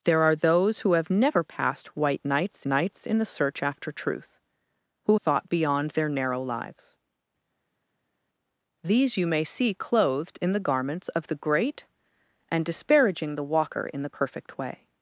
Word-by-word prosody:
THERE 160 -2 +4
are 160 0 +6
those 175 +7 +3
who 195 - +2
have 165 +1 +2
never 220 - +4
passed - - -4
white 145 -2 0
nights 145 +7 -1
nights 140 - -1
in 220 -2 +1
the 220 - +1
search 140 -9 -2
after 140 0 -3
truth, - - -6 0.7
who 215 0 +6
thought 210 -2 +1
beyond 150 -3 0
their 155 0 0
narrow 130 -2 -1
lives. 120 -3 -8 1.9
These 240 +8 +3
you 185 -3 +1
may 160 -2 +1
see 230 +7 0
clothed 180 - 0
in 180 - +1
the 205 - +1
garments 145 0 -2
of 165 -1 -3
the 160 - -3
great 155 - 0 0.7
and 165 -1 +1
disparaging 175 - +3
the 145 - -4
walker 155 +2 -1
in 140 - -7
the 145 - -5
perfect 140 -2 -6
way. - - -8
160 Hz, 160 wpm, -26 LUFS, 145-195 Hz, 1.9 s, are